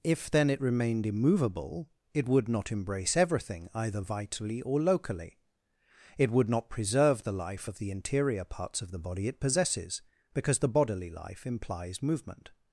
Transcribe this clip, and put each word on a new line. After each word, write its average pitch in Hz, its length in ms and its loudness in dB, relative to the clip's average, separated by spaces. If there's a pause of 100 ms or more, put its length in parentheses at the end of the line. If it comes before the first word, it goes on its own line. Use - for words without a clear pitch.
If - 280 0
then 147 200 6
it 139 120 2
remained 117 440 2
immovable, 117 840 2 (240)
it 139 140 0
would 127 200 4
not 113 240 -2
embrace 98 440 -2
everything 135 580 0
either 110 280 -4
vitally 104 640 -6
or 135 200 -2
locally; 156 580 -2 (800)
it 127 120 4
would 117 180 4
not 117 200 0
preserve 120 540 2
the 104 100 -4
life 95 380 -6
of 104 100 -10
the 101 120 -6
interior 110 540 0
parts - 380 -8
of 90 80 -10
the 90 80 -8
body 90 300 -4
it - 120 -6
possesses, 135 600 -2 (320)
because 139 240 0
the 143 100 2
bodily 107 420 2
life 85 360 -12
implies 92 560 -6
movement. - 480 -4 (240)